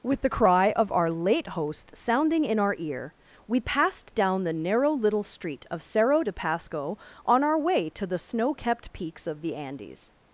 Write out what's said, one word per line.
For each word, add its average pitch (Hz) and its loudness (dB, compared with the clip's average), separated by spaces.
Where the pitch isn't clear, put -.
With 262 -2
the 262 2
cry 190 6
of 214 2
our 165 2
late 185 0
host 160 -6
sounding 311 2
in 220 0
our 202 0
ear 139 -8
we 247 2
passed - -2
down 190 2
the 165 -2
narrow 208 0
little 214 2
street - -6
of 165 -6
Cerro 269 2
de 208 -2
Pasco 160 -4
on 254 4
our 311 2
way 285 0
to - -6
the 180 -4
snow 240 0
kept - -6
peaks - -6
of 151 -6
the 156 -4
Andes. 135 -8